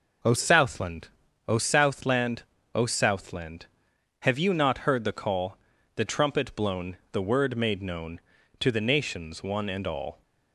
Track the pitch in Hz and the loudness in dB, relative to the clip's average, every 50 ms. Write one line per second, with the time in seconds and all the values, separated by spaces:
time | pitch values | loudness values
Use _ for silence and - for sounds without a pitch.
0 | _ _ _ _ _ 113 123 - - - 170 165 139 - - - 98 87 82 82 | _ _ _ _ _ 2 2 4 6 6 6 6 6 4 -2 -6 -6 -6 -6 -10
1 | - - _ _ _ _ _ _ _ - 110 113 - - - 147 147 143 131 - | -14 -18 _ _ _ _ _ _ _ 0 0 0 2 4 4 4 4 4 2 0
2 | - 135 127 123 120 120 120 - - _ _ _ _ _ _ - 123 120 - - | 0 0 2 2 2 0 -4 -6 -10 _ _ _ _ _ _ -2 0 0 0 0
3 | 131 110 101 95 - - - 87 85 80 82 85 - _ _ _ _ _ _ _ | 2 2 2 0 -6 -10 -10 -10 -10 -10 -12 -16 -18 _ _ _ _ _ _ _
4 | _ _ _ _ - 139 123 135 170 202 185 160 147 135 127 - - 151 135 123 | _ _ _ _ 0 0 0 2 0 0 2 2 2 2 0 0 0 0 0 2
5 | 107 107 - - - 110 98 92 90 92 - _ _ _ _ _ _ _ _ - | 0 -4 -6 -4 -4 -2 -2 -2 -2 -6 -8 _ _ _ _ _ _ _ _ -4
6 | 110 - - - 147 143 - 151 127 - - - 107 101 92 90 87 92 92 - | -4 -4 0 0 0 2 2 -2 -4 -4 -4 -4 -2 -2 -2 -4 -6 -8 -10 -14
7 | _ _ - 107 95 95 117 135 139 135 120 117 117 110 101 92 98 95 87 85 | _ _ -4 -4 0 0 0 2 0 0 0 -2 0 0 -2 -2 -4 -6 -6 -6
8 | 80 82 85 - _ _ _ _ _ _ _ _ - 131 110 110 104 117 143 151 | -8 -10 -12 -14 _ _ _ _ _ _ _ _ 0 0 0 2 2 2 2 0
9 | - - - 92 82 78 80 - - 98 101 104 104 101 92 98 95 90 80 71 | 0 -4 -8 -10 -10 -10 -12 -10 -6 -4 -4 -4 -4 -4 -4 -4 -4 -4 -4 -6
10 | 69 73 - _ _ _ _ _ _ _ | -8 -10 -12 _ _ _ _ _ _ _